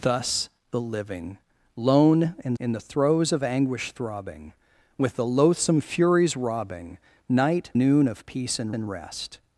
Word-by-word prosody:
Thus 125 -1 0 0.2
the 120 - -3
living, 100 -5 -8 0.4
lone 155 +7 +4
and 125 -3 -4
In 120 -2 -3
the 110 - -6
throes 155 +6 +1
of 160 -4 -1
anguish 130 -2 -1
throbbing, 100 - -10 0.4
With 130 -3 -2
the 125 - -1
loathsome 150 +5 +3
Furies 175 0 +3
robbing 100 -8 -7 0.3
Night 140 +8 +1
noon 135 +3 +5
of 105 - -11
peace 130 0 -4
and 115 -1 -5
and 110 -3 -6
rest. 90 -5 -10
125 Hz, 145 wpm, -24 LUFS, 110-145 Hz, 0.4 s, noon